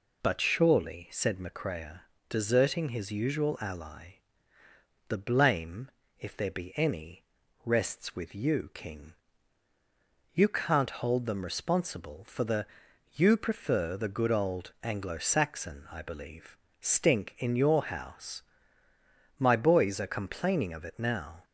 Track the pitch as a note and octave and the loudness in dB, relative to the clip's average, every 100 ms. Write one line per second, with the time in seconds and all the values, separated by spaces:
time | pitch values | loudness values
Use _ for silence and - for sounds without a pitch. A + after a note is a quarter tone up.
0 | _ _ F#2+ F#2+ - - E3 C3 D#2+ E2 | _ _ -2 0 -2 4 6 6 2 -12
1 | F2 - A#2+ F#2+ F2+ - G2+ F2 D#2 E2+ | -12 -2 -2 -2 -8 -8 -8 -6 -10 -14
2 | _ _ _ A2+ G#2 B2 C#3+ - D#3 A#2 | _ _ _ -4 2 4 4 0 -4 -4
3 | G2 G#2 B2 D3+ D3 C#3+ G2+ F2 D#2+ D2+ | -4 -2 -2 0 -2 -2 -6 -6 -10 -14
4 | E2 - _ _ _ _ - _ _ _ | -18 -20 _ _ _ _ -20 _ _ _
5 | _ G#2 G2+ B2 C#3 F2+ E2 F#2 C3 _ | _ -4 2 4 4 4 -4 -10 -12 _
6 | _ _ G#2 - G2 - F2+ - D#3 E2 | _ _ -12 -4 -4 -4 -8 -2 0 -2
7 | D#2+ F2 _ _ _ _ A#2+ A#2 F#2+ - | -8 -18 _ _ _ _ 0 2 2 -8
8 | - - E2 G2 C3+ C#3+ D#2 - - D2+ | -10 -8 -8 -4 -2 -2 -4 -12 -12 -12
9 | D2+ - _ _ _ _ _ _ _ _ | -16 -20 _ _ _ _ _ _ _ _
10 | _ _ _ - G3+ - - D3+ B2+ - | _ _ _ 4 4 4 2 2 2 -2
11 | B2 B2 A#2 G2 F2+ - - F3+ F3 - | 0 0 0 -4 -4 -6 0 0 0 -8
12 | E2 D2+ G2+ - A2+ G#2+ - - _ _ | -12 -14 -12 -4 0 0 -4 -14 _ _
13 | _ - F#3 A3 - - - A2 E2+ F#2+ | _ 4 6 6 0 -4 0 0 0 -2
14 | G#2+ G#2 A2+ A2 G2 F#2 F2 _ A#2 G#2 | -4 0 2 2 0 -4 -8 _ -6 -6
15 | F#2+ E2 - D3+ D3+ - - C#2+ C#2 D#2+ | -4 -4 0 2 0 -2 -12 -14 -12 -12
16 | D#2 D#2 D2+ D#2+ - - _ _ - - | -10 -10 -12 -14 -20 -20 _ _ -2 4
17 | E3 A#2 F2+ - A#2+ A#2+ C#3+ D#3 - E2 | 4 4 0 -4 0 4 4 4 2 -8
18 | C2 - - - _ _ _ _ _ _ | -10 -14 -14 -14 _ _ _ _ _ _
19 | _ _ _ _ C3 A#2 C3+ E3+ G2+ G2 | _ _ _ _ 4 6 6 6 4 0
20 | G2 - G2 - F3+ F#3 F#2+ E2 E2 - | -4 -4 -6 -2 0 0 -2 -4 -10 -4
21 | A#2 A2 D2 E2 _ | -2 -2 -6 -16 _